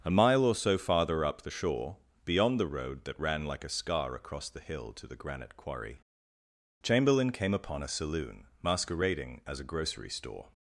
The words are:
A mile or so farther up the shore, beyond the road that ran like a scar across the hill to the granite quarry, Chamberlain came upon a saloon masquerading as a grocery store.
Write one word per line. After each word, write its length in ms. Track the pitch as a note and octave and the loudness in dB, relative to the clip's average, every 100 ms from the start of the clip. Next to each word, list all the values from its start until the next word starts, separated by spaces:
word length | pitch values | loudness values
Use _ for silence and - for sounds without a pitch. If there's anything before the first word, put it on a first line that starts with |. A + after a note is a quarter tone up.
A 60 | E2 | 4
mile 340 | F#2 A#2 C3+ | 6 8 8
or 100 | B2+ | 4
so 240 | G#2+ G#2 F#2+ | 4 2 2
farther 440 | - E2+ E2 D#2+ | 4 4 4 2
up 200 | D2 - | 0 -2
the 80 | C#2+ | -10
shore, 460 | - F2+ B1 B1+ - _ _ | -4 -2 -2 -4 -10 _ _
beyond 340 | - F2 A2+ B2+ | 0 4 4 4
the 60 | |
road 400 | E2+ C#2 B1+ C2+ | 0 -2 -6 -8
that 160 | C#2 - | -10 -4
ran 240 | D#2 D#2 | -2 0
like 220 | D2 C#2 | -2 -6
a 40 | - | -6
scar 460 | - - D#2+ C2 | -6 -2 -2 -2
across 340 | B1+ - D2 - | -8 -10 -10 -10
the 120 | - | -12
hill 320 | - D#2 A1 | -8 -8 -8
to 140 | - - | -14 -16
the 100 | B1 | -12
granite 400 | D2+ C2+ A#1 - | -10 -10 -12 -12
quarry, 420 | - C2 A1 B1 _ _ _ _ _ _ _ _ | -10 -8 -10 -12 _ _ _ _ _ _ _ _
Chamberlain 480 | - A#2+ C3+ C3+ B2+ | 2 4 6 6 2
came 200 | B2 G2 | 0 0
upon 300 | G2+ - D2 | 0 -2 -6
a 60 | C#2+ | -4
saloon 560 | - D2+ D#2+ C2 G1+ - _ | -4 -2 -2 -4 -10 -20 _
masquerading 760 | F2 F2+ - E2+ F#2 D2+ B1+ A#1+ | -2 0 -2 0 0 -2 -6 -10
as 140 | - C2+ | -10 -10
a 60 | |
grocery 440 | C2+ D#2+ D#2+ - G1+ | -6 -4 -4 -6 -12
store. 420 | - - G1+ - _ _ | -10 -10 -12 -16 _ _